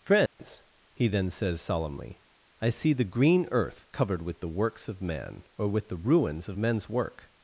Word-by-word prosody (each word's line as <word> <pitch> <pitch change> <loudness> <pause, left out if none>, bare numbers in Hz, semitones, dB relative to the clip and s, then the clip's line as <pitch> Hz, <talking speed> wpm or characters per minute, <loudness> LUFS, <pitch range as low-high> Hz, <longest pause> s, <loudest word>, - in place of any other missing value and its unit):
Friends," 205 0 +2 0.3
he 120 - +2
then 100 -3 +1
says 90 -3 -2
solemnly," 80 -4 -4 0.4
I 115 - +2
see 155 +6 +2
the 130 -3 +2
green 145 - +5
earth 120 -7 0
covered 90 -4 -1
with 85 0 -7
the 85 - -6
works 105 +9 -2
of 100 -3 -8
man 85 -4 -6
or 105 - 0
with 105 +1 -1
the - - -5
ruins 90 - +2
of 100 - -8
men's 110 0 0
work. - - -3
100 Hz, 185 wpm, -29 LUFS, 85-120 Hz, 0.4 s, green